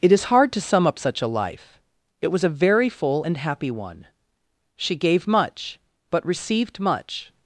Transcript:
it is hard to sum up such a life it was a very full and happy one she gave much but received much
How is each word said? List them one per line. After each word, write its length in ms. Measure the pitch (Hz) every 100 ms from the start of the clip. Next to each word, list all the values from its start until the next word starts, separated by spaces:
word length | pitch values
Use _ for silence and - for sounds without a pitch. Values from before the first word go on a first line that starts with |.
it 100 | 185
is 140 | 196
hard 300 | - 247 277
to 80 | 214
sum 260 | - 190 170
up 100 | -
such 240 | 135 -
a 60 | 117
life 540 | 113 95 - - _ _ _ _ _
it 80 | 160
was 160 | 175
a 40 | 180
very 380 | 143 180 214 247
full 380 | - 147 147
and 120 | 156
happy 360 | 160 151 143 139
one 340 | 113 95 85 - _ _ _ _ _ _
she 200 | _ -
gave 300 | 160 170 175
much 540 | 202 214 - - - - _ _ _
but 120 | 170
received 560 | - 175 - 220 233 -
much 520 | 196 151 - - - _